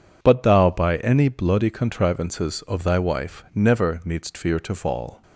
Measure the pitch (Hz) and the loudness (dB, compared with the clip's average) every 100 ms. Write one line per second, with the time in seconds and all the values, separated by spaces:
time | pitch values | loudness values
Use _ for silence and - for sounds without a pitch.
0 | _ _ - 127 113 101 92 90 85 82 | _ _ 2 4 4 6 4 2 -2 -2
1 | 120 135 139 127 87 101 113 - 120 - | 0 2 0 0 0 0 0 -2 -6 0
2 | 90 82 87 - 80 - - 95 90 90 | -2 0 -6 -4 -6 -6 -8 -4 0 0
3 | 90 71 73 - - 104 107 120 87 82 | 0 -4 -8 -14 -8 0 2 2 0 -2
4 | 85 82 - - 82 82 - 95 78 62 | -6 -6 -8 -6 -4 -4 -4 -6 -6 -6
5 | 60 - _ | -8 -14 _